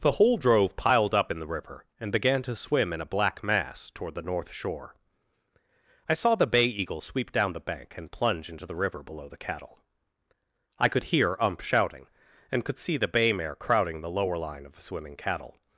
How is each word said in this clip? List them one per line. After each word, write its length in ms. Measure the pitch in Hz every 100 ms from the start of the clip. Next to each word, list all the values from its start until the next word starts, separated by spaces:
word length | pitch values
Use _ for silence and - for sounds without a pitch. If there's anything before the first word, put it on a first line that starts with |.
The 120 | 156
whole 240 | - 220 226
drove 380 | 123 110 95
piled 380 | - 117 123 104
up 180 | 104 -
in 120 | 85
the 60 | 78
river 380 | 76 - 65 _ _
and 140 | 110
began 280 | 107 127 135
to 120 | 127
swim 380 | 117 - 143 95
in 80 | 82
a 120 | 80
black 300 | 98 101 -
mass 480 | 101 104 73 - -
toward 240 | - 87
the 80 | 82
north 280 | 82 90 85
shore. 420 | - 101 78 - _ _ _ _ _ _ _ _ _ _ _ -
I 40 |
saw 240 | 160 233 214
the 100 | 143
Bay 160 | 120
Eagle 380 | 123 104 90 80
sweep 320 | - 127 120
down 180 | 120 101
the 100 | 80
bank 340 | - 80 60 -
and 140 | 82
plunge 380 | - 120 85 78
into 160 | 82
the 120 | 87 85
river 260 | 95 76
below 240 | 71 78 71
the 100 | -
cattle. 420 | - 78 73 - _ _ _ _ _ _ _ _ _ _
I 80 | 123
could 180 | -
hear 320 | - 160 92 95
Ump 180 | 110 92
shouting, 480 | - 120 95 65 67 _ _ _ _
and 120 | 123
could 160 | - 131
see 180 | - 147
the 120 | 101
bay 220 | 117 113
mare 220 | 101 80
crowding 460 | 73 - 113 87 80
the 80 | 82
lower 280 | 92 95 85
line 280 | 78 73
of 80 | 71
the 80 | -
swimming 360 | - 87 76 71
cattle. 420 | - 87 - _ _